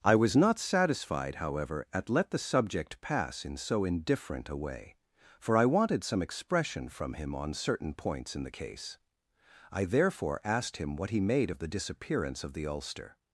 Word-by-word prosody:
I 110 +2 +9
was 115 +2 +5
not 215 +10 +8
satisfied, 140 - +1
however, 75 -3 -4
at - - -3
let - - +3
the - - 0
subject - - 0
pass - - -2
in 70 - -7
so 100 - 0
indifferent 85 -4 -1
a 70 - -5
way, 70 -3 -8 0.4
for 115 - +2
I 115 +2 +8
wanted 205 - +4
some - - 0
expression 160 - -1
from - - -6
him 70 -2 -6
on 75 +2 -5
certain 75 +1 -2
points 65 -2 -5
in 70 - -4
the 65 - -8
case. - - -9 0.8
I 95 - -1
therefore 185 - +2
asked 115 +3 0
him 75 -3 -4
what 95 +8 -4
he 110 - +2
made 120 +8 +3
of - - -6
the 80 - -5
disappearance 70 -3 -3
of 70 - -9
the 75 -1 -5
ulster. 75 -1 -7
80 Hz, 185 wpm, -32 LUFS, 70-115 Hz, 0.8 s, I